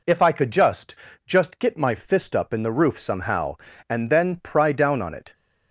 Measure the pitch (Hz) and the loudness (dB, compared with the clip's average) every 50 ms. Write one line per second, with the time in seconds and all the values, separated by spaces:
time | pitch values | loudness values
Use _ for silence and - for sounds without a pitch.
0 | _ - 170 170 180 170 156 - 143 120 110 175 185 123 95 - - - - - | _ 0 2 4 4 2 2 2 -2 0 2 2 2 2 2 -2 -14 -16 -20 -20
1 | - - - _ _ - - 185 175 - - _ - 247 - - 147 123 113 - | -20 -20 -20 _ _ 2 2 2 2 2 -6 _ -4 -4 -2 0 -2 -2 -2 -4
2 | - - 190 185 - - - 101 87 _ - 110 110 113 113 139 170 139 - - | -2 -2 -2 0 0 -2 -2 -2 -2 _ -4 -4 -4 -2 0 2 0 0 0 -4
3 | - - 101 92 87 104 104 87 78 71 73 _ - - - - _ _ 117 117 | -6 -6 -6 -6 -4 -4 -4 -2 -4 -6 -8 _ -20 -20 -20 -20 _ _ -4 -4
4 | 117 117 151 160 175 180 175 175 - - - 156 151 156 143 123 147 143 147 123 | 0 2 2 2 2 0 -4 -8 -12 -2 0 2 2 2 2 2 0 0 0 -2
5 | 95 82 78 - - - _ _ _ _ _ _ _ _ | -4 -6 -10 -12 -16 -20 _ _ _ _ _ _ _ _